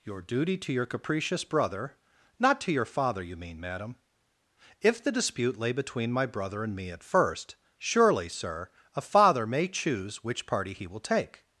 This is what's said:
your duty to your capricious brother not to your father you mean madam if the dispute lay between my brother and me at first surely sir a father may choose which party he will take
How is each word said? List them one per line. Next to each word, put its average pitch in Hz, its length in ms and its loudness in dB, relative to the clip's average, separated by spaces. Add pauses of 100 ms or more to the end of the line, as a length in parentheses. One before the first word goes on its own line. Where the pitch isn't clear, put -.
your 98 180 -10
duty 156 360 0
to 170 160 -4
your 123 120 0
capricious 151 580 -2
brother 113 540 -2 (420)
not 269 220 4
to - 100 -2
your 131 140 2
father 123 360 0
you 87 140 -8
mean 85 240 -12
madam 92 380 -6 (840)
if 233 220 4
the 285 80 0
dispute 127 460 0
lay 117 140 0
between 123 400 -2
my 131 140 2
brother 104 380 -4
and 110 120 -4
me 92 140 -6
at 85 140 -12
first - 520 2 (220)
surely 170 520 4
sir 85 400 -8 (260)
a 143 60 -2
father 175 440 6
may 135 220 0
choose 107 560 -4
which 120 240 -4
party 98 260 -2
he 95 140 -10
will 92 120 -12
take - 460 -2 (160)